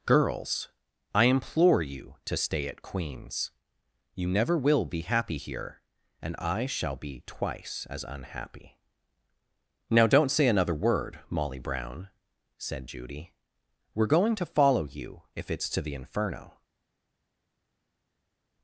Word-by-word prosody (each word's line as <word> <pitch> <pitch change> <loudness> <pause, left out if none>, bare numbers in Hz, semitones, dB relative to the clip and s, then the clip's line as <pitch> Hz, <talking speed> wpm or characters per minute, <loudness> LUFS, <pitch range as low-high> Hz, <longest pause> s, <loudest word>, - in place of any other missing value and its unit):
Girls, - - +3 0.4
I 105 +3 +7
implore 135 - +5
you 70 -2 -10
to - - -2
stay 75 -2 0
at 70 - -8
Queen's. 75 -10 -5 0.6
You 90 - -3
never 110 - +3
will 145 -1 +4
be 85 - -4
happy 110 -2 0
here, - - -8 0.4
and - - -4
I 95 +9 -1
shall 80 - -2
be 65 -2 -10
twice - - -5
as - - -7
unhappy." 70 -2 -11 1.1
"Now, 115 0 +8
don't 140 +3 +6
say 140 -1 +5
another 95 -7 +3
word, 75 - 0
Molly 75 -3 -3
Brown," 65 +7 -6 0.5
said 65 -1 -6
Judy. 70 +8 -11 0.6
"We're 110 0 +2
going 185 - +5
to 180 -3 -5
follow 140 - +6
you 70 +1 -11
if - - -7
it's - - -2
to - - -1
the 75 -1 -5
Inferno." 85 +8 -5
90 Hz, 130 wpm, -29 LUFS, -, 1.1 s, Now